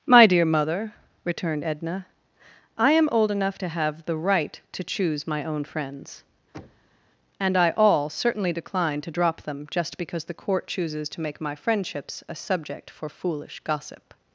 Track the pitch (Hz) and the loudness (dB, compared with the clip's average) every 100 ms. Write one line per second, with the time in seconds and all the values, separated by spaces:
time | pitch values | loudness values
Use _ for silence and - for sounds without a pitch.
0 | - 240 220 175 165 156 151 175 220 - | 8 8 10 8 4 2 2 -2 -4 -10
1 | _ _ 175 170 170 151 143 151 165 190 | _ _ -6 -4 -2 -2 -2 -4 -4 -6
2 | 185 _ _ _ - - _ - 240 320 | -8 _ _ _ -20 -20 _ 0 4 4
3 | 311 233 214 202 196 - 180 165 156 156 | 4 4 2 2 -2 -2 -4 0 -2 -2
4 | 165 160 170 190 151 - _ - 175 - | -4 -2 2 2 0 -8 _ -10 -8 -2
5 | 180 147 - 151 151 151 143 156 135 139 | -2 -2 -4 -4 -2 -4 -4 -6 -6 -10
6 | 160 - _ _ _ - - _ _ _ | -14 -18 _ _ _ -18 -18 _ _ _
7 | _ _ _ _ 190 185 170 - 214 160 | _ _ _ _ 0 2 2 6 6 6
8 | 151 - 240 220 185 160 - 190 165 147 | 0 -2 -2 0 -2 -2 -4 -2 0 -2
9 | 156 160 175 160 - 143 147 180 160 - | -4 0 0 0 -8 -8 -4 -4 -4 -6
10 | 170 170 - 170 - 190 - - 165 151 | -6 -6 -8 -8 -2 -2 -2 -6 -4 -4
11 | 151 - 160 - 151 147 - 220 185 151 | -8 -6 -6 -4 -6 -4 0 0 -2 -8
12 | - - - 151 - 180 151 143 - - | -10 -14 -12 -12 -2 -4 -2 -10 -12 -10
13 | 151 - 180 151 - - - 151 - - | -12 -6 -4 -4 -8 -12 -4 -4 -6 -18
14 | _ - _ | _ -20 _